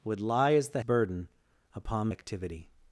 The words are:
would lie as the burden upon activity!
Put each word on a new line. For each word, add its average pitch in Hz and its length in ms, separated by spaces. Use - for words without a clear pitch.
would 107 160
lie 120 340
as 143 160
the 135 160
burden 98 440
upon 110 360
activity! 90 640